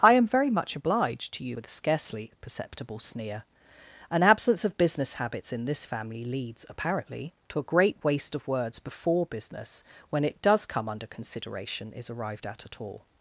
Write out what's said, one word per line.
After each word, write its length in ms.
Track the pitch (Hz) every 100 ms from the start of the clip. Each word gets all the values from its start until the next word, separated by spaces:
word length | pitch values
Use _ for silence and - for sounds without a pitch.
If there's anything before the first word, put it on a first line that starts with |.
'I 100 | 214
am 140 | 247 226
very 220 | 254 277
much 260 | 196 -
obliged 580 | 151 160 226 143 120 -
to 100 | -
you, 140 | 127
with 120 | 117 113
a 100 | -
scarcely 540 | - 156 - 110 110 _
perceptible 600 | - - - - 123 110
sneer. 440 | - 120 110 104 - _ _ - - - -
'An 140 | 170
absence 400 | 185 220 - 202
of 140 | 208 -
business 380 | 175 - 135
habits 360 | - 120 104 -
in 140 | 120
this 200 | 120 147
family 400 | - 117 110 113
leads, 400 | 120 135 120 113 -
apparently, 640 | - 160 180 - 120 147 _ _
to 100 | 151
a 60 |
great 320 | 139 165 190 -
waste 320 | 151 143 - 147
of 100 | -
words 320 | 131 117 -
before 480 | - - 170 170 170
business 560 | 110 - 104 104 - - - -
when 120 | 151
it 180 | 147 -
does 240 | 196 214
come 240 | - 123 110
under 180 | 107 110
consideration 840 | - 113 117 110 104 101 - 107
is 160 | - 120
arrived 380 | 117 110 107 101
at, 180 | 113
at 160 | - -
all. 260 | 104 101 _ _